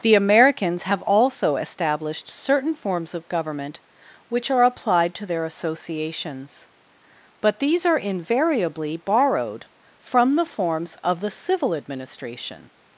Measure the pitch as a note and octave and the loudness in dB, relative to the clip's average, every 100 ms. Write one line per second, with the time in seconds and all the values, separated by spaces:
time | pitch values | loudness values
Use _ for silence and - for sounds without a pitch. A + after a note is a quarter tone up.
0 | A3+ G#3 G3+ G#3+ C4+ - F#3 F3 F3+ G3 | 6 4 6 6 6 4 -2 -2 -2 -4
1 | - G3+ B3+ - F3 C3 C3+ - E3 D3+ | 2 2 2 2 0 0 -4 -4 -2 -2
2 | D#3 D#3 - - - C#4 C4+ D#4 G3+ F3 | -4 -6 -12 -10 0 0 0 -4 -2 -2
3 | E3 E3+ _ F3 D#3 D3 C#3+ - _ _ | -4 -8 _ -4 -4 -6 -8 -12 _ _
4 | - - _ A#3+ A#3+ C4 B3 B3 - F3 | -20 -20 _ -4 0 4 4 2 2 2
5 | F3 - G3 E3 D#3+ - E3 D#3 - D#3 | 2 -4 -4 -4 -4 -4 -6 -6 -8 -6
6 | D#3 D#3+ D#3+ C3 C#3+ - - _ _ _ | -6 -6 -8 -10 -12 -18 -20 _ _ _
7 | _ _ _ _ G#3+ G3+ C#4+ E4+ F4 D#4+ | _ _ _ _ -2 0 0 2 2 0
8 | G3+ F#3 E3 A#3 E4 C#4 E3+ D#3 D3+ E3 | 0 -4 0 2 2 2 0 -2 -6 -4
9 | - A3 C#4 D#3+ A#2 A2+ - _ _ _ | 0 2 4 2 -2 -6 -14 _ _ _
10 | - B3 B3 D4 E4 - F3 D#3+ E3+ - | 0 2 4 2 0 -2 -2 -2 -4 -4
11 | F3 E3+ G#3 - - F#4 B3 D#3 C3 C3+ | -2 -2 -4 -6 -2 0 0 -2 -4 -10
12 | B2+ - B2 A#2 - D#2+ C#2+ _ _ | -10 -10 -10 -10 -12 -12 -20 _ _